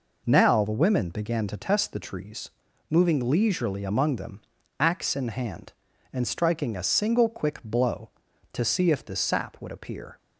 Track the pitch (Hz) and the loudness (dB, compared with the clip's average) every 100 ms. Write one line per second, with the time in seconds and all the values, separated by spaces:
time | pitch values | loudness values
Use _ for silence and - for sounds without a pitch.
0 | _ _ - 147 214 117 104 110 185 185 | _ _ 2 6 6 4 2 2 2 2
1 | 87 107 104 117 104 101 - - - - | 0 -4 -2 -2 -2 -4 0 0 0 -6
2 | - 92 98 107 - _ _ _ _ 160 | -6 -8 -8 -12 -14 _ _ _ _ 2
3 | 175 151 120 165 220 175 113 98 98 107 | 4 2 2 2 2 2 -2 -2 0 2
4 | 151 113 85 98 _ _ _ _ 160 180 | 2 0 -6 -10 _ _ _ _ 0 0
5 | - 143 123 104 120 90 - _ _ _ | -6 -4 -4 -4 -6 -6 -14 _ _ _
6 | _ 127 120 - 165 156 127 98 - - | _ -4 -4 0 0 2 -2 -2 -2 -2
7 | 220 233 226 226 151 - 110 120 123 - | 0 2 2 2 -4 -4 -2 0 2 0
8 | 113 _ _ _ _ - 120 - 180 147 | -10 _ _ _ _ -4 -2 2 2 2
9 | - 95 - 180 113 - 101 - - 90 | -2 -6 -2 -2 -4 -10 -10 -10 -8 -10
10 | 53 - _ | -10 -16 _